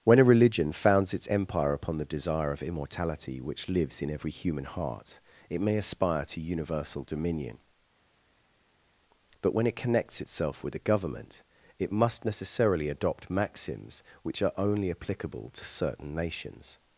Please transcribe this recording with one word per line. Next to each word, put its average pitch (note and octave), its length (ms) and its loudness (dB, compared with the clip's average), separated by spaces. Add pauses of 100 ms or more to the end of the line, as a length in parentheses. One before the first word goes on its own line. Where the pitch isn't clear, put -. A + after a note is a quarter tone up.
When A#2 140 10
a C3+ 60 10
religion A#2 480 8
founds G2 420 4
its - 140 -4
empire F2 460 0
upon D#2 240 -4
the D2+ 160 -4
desire D#2 400 -2
of C#2+ 80 -8
immortality D2 800 -6
which - 260 -8
lives F2 340 0
in C#2+ 80 -2
every D2+ 220 -6
human D2+ 320 -4
heart, C2+ 560 -8 (300)
it E2 100 -4
may G#2+ 160 2
aspire F2 480 0
to - 160 -8
universal D#2+ 640 -4
dominion; D2+ 540 -4 (1800)
but - 140 0
when A2+ 140 2
it A#2 80 -2
connects - 440 -2
itself - 440 -4
with C#2+ 100 -6
a - 160 -4
government, D#2 540 -2 (340)
it - 140 -4
must A2+ 340 0
necessarily G2 640 0
adopt - 400 -4
maxims C#2+ 720 -6 (220)
which - 180 -4
are G2 160 0
only G2+ 320 0
applicable C#2 640 -8
to - 120 -12
certain D2 520 -4
nations. - 640 -8 (180)